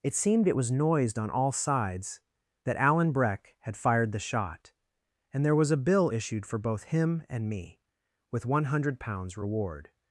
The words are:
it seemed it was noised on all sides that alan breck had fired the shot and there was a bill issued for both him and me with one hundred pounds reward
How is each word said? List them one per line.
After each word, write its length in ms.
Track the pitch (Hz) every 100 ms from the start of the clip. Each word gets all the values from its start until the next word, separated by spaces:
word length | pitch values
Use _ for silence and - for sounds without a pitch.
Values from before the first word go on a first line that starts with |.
it 120 | 139
seemed 320 | - 202 226 190
it 100 | 135
was 160 | 120
noised 460 | 127 156 160 120 113
on 120 | 107
all 220 | 123 135
sides 720 | - - 135 101 92 98 - _ _ _ _
that 120 | 127 123
alan 360 | 139 160 165
breck 440 | 135 117 98 _ _
had 160 | - 104
fired 360 | 123 117 113
the 80 | 104
shot 520 | - 120 92 80 - _ _ _ _ _ _
and 100 | 135
there 120 | 147 151
was 160 | 147
a 60 | 151
bill 340 | 127 196 170
issued 340 | 113 - 110
for 140 | - 113
both 240 | 113 107
him 380 | - 160 165 165 -
and 200 | 117 110
me 300 | 104 87 _ _ _ _ _ _
with 140 | 123
one 200 | 120 143
hundred 340 | 143 147 143 127
pounds 380 | - 95 92 98
reward 520 | 101 107 98 76 71 _ _